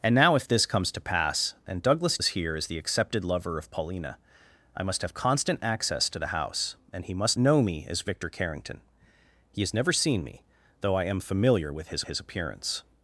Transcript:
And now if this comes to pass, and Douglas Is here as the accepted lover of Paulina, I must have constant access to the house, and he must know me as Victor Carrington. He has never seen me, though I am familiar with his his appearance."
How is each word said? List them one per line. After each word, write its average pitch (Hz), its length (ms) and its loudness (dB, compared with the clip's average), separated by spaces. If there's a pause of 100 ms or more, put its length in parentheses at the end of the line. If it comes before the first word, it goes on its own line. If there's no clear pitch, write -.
And 117 120 4
now 156 200 8
if 131 120 2
this 117 180 4
comes 92 280 0
to - 80 -8
pass, 82 520 0 (140)
and 92 160 -6
Douglas 165 340 2
Is - 120 0
here 82 280 -2
as 78 100 -4
the 82 120 -6
accepted 107 440 -2
lover 87 340 -2
of - 140 -8
Paulina, 82 460 -6 (580)
I - 80 -6
must 95 180 -2
have - 120 -4
constant 139 500 0
access 110 460 -2
to - 100 -8
the 78 100 -4
house, - 460 -4 (180)
and 90 120 -8
he 92 100 -6
must 107 240 0
know 139 240 6
me 82 260 0
as 85 140 -6
Victor 85 280 -4
Carrington. 78 520 -6 (720)
He 104 100 -4
has 92 120 -2
never 135 180 2
seen 117 320 2
me, - 180 -14 (380)
though 98 160 2
I 92 80 2
am 95 160 0
familiar 98 520 2
with 78 180 -10
his 71 160 -4
his 73 120 -6
appearance." - 680 -6 (200)